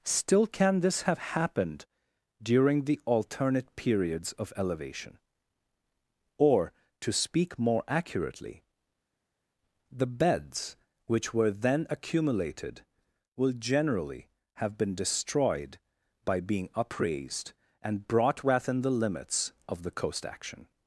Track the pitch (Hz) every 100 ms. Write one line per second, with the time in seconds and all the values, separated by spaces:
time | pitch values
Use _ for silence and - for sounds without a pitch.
0 | - - - 196 220 - 196 190 180 -
1 | - 165 - 160 165 - 87 73 - _
2 | _ _ _ _ 110 123 139 147 139 147
3 | - 117 107 - 135 131 - - 123 107
4 | 87 82 87 - 107 - 95 80 69 -
5 | - - _ _ _ _ _ _ _ _
6 | _ _ _ - 147 113 82 _ _ _
7 | - 101 - 160 175 - 117 113 - 151
8 | - 101 71 - - - _ _ _ _
9 | _ _ _ _ _ _ _ _ _ 127
10 | 127 123 170 98 73 - - - _ _
11 | - 113 - 113 110 101 123 143 160 151
12 | - 165 151 110 80 - 67 60 _ _
13 | _ _ _ - 131 123 113 139 156 104
14 | 71 64 - _ _ - 104 104 101 92
15 | 95 - - 147 127 73 69 - _ _
16 | _ _ - 92 90 104 92 - 117 -
17 | 101 73 67 - - _ _ _ 107 104
18 | 101 113 123 - 135 127 - 127 131 123
19 | 110 80 - - - _ - 87 87 -
20 | 78 - - - - - - _